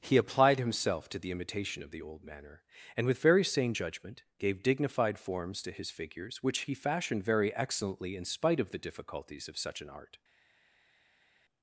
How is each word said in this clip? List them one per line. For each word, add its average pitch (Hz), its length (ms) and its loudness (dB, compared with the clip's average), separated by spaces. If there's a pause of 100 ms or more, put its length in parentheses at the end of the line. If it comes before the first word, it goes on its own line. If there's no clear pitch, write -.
He 131 140 6
applied 135 400 6
himself 110 520 0
to 98 100 -8
the 90 100 -6
imitation 90 540 -4
of 73 80 -14
the 80 100 -8
old 76 220 -12
manner, 73 400 -16 (340)
and 117 80 0
with 127 160 2
very 175 220 8
sane 123 320 2
judgment 87 500 -8 (140)
gave 98 240 0
dignified 131 560 2
forms 92 460 -4
to - 80 -6
his - 180 -8
figures, 87 520 -10
which 131 180 0
he 139 140 -6
fashioned 135 500 -2
very 107 280 2
excellently 98 640 -4
in 92 100 -8
spite 160 360 0
of 95 100 -2
the - 80 -6
difficulties - 680 -10
of 78 100 -10
such - 220 -6
an 71 100 -12
art. - 280 -16 (1400)